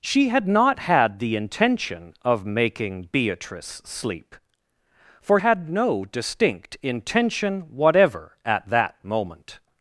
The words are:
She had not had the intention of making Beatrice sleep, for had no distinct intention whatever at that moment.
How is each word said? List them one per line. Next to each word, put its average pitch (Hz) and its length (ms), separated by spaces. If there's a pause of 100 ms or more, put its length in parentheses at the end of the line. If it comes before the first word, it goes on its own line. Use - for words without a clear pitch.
She 277 280
had 226 180
not 226 320
had 117 400
the 113 160
intention 104 880
of 117 220
making 104 640
Beatrice 101 760
sleep, - 500 (880)
for 202 180
had 190 320
no 165 360
distinct 113 760
intention 196 840 (120)
whatever 147 720
at 104 260
that 113 340
moment. 98 580 (200)